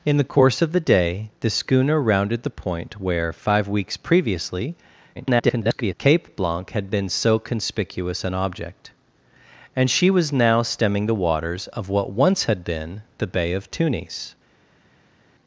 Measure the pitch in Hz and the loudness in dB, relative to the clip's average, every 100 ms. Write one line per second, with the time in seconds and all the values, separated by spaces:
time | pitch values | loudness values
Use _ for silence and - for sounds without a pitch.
0 | - 147 135 - 131 - 160 175 160 101 | 2 2 2 4 4 4 0 0 4 4
1 | 87 92 107 _ 113 - - 131 139 156 | 4 -2 -8 _ -4 -2 0 2 2 0
2 | 117 98 101 117 143 - 98 85 85 104 | 2 2 0 -2 -6 -6 -6 -4 -6 -6
3 | 92 85 85 - - 104 101 104 95 - | -2 -2 -2 -4 0 0 2 -2 -4 -10
4 | - 180 135 90 - 90 127 170 _ _ | 2 2 2 -4 -4 -6 -6 -10 _ _
5 | _ - - 123 123 120 107 - 107 - | _ -8 0 2 2 0 -2 -2 -4 0
6 | 139 165 - - 87 85 98 110 98 101 | 2 2 0 -4 -2 -2 -4 -6 -2 -4
7 | 98 - 117 110 - 113 - - 95 - | -2 -2 2 0 0 -6 -4 -6 -6 -6
8 | 90 90 92 92 95 90 85 - - _ | -6 -4 -4 -2 -4 -6 -12 -14 -20 _
9 | _ _ _ _ - - - - 127 - | _ _ _ _ -20 -20 -8 0 0 4
10 | 185 190 151 139 117 113 117 - 107 101 | 4 4 2 2 4 4 0 0 0 2
11 | 107 110 85 78 82 90 - - 95 98 | 0 0 2 0 -2 -6 -8 -8 -2 -2
12 | 98 101 160 190 - 98 87 80 80 101 | -2 2 2 2 0 -2 -2 -6 -6 -10
13 | - - 98 92 85 92 - - 165 92 | -16 -8 -4 -2 0 -2 -6 -2 -2 -2
14 | 82 - - _ _ _ _ _ _ _ | -6 -14 -14 _ _ _ _ _ _ _
15 | _ _ _ _ | _ _ _ _